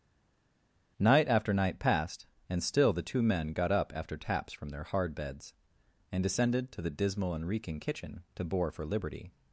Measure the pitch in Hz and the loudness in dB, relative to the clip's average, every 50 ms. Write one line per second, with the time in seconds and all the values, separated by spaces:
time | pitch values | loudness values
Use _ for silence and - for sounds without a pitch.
0 | _ _ _ _ _ _ _ _ _ _ _ _ _ _ _ _ _ _ _ - | _ _ _ _ _ _ _ _ _ _ _ _ _ _ _ _ _ _ _ 4
1 | 98 113 131 156 151 - 120 107 - - 98 98 95 92 - - - 135 104 80 | 6 8 8 6 6 4 2 2 4 2 2 2 2 0 0 0 2 2 4 4
2 | 78 - - - - _ _ _ _ - 92 90 - - - 143 143 117 87 87 | 2 -2 -6 -14 -18 _ _ _ _ -4 -4 -2 -2 0 2 4 4 4 4 2
3 | 82 - - 127 117 110 98 85 78 78 78 - 90 85 98 98 78 - - 82 | -4 -2 0 2 2 4 2 2 0 -2 0 0 0 2 2 2 0 -2 -4 -8
4 | 80 - 80 76 - - 101 82 - - - - - 73 69 73 78 - - 98 | -6 -6 -8 -8 -4 -2 -2 -2 -2 -6 -12 -12 -10 -10 -8 -8 -8 -2 -2 0
5 | 92 85 73 78 73 69 69 76 - - _ _ _ _ _ _ _ _ _ _ | 0 -2 -4 -6 -6 -6 -8 -10 -14 -18 _ _ _ _ _ _ _ _ _ _
6 | _ _ - 92 92 98 - - 123 120 120 127 127 - - - 82 85 73 - | _ _ -2 -2 0 0 0 0 0 2 2 -2 -2 -4 -8 -4 -4 -4 -2 0
7 | 101 98 95 101 98 90 85 80 80 87 104 110 - - - 113 - - 151 - | -2 -2 0 -2 -2 -2 -2 -2 -2 -2 -4 -4 -4 -6 -8 -6 -4 -6 -6 -6
8 | - - - 90 - _ _ - 95 80 95 92 87 78 - - 78 76 98 110 | -8 -10 -12 -14 -16 _ _ -6 -4 -2 0 0 0 -2 -2 -6 -4 -2 -2 -2
9 | 92 78 71 - - - _ _ _ _ | -2 -4 -6 -8 -12 -14 _ _ _ _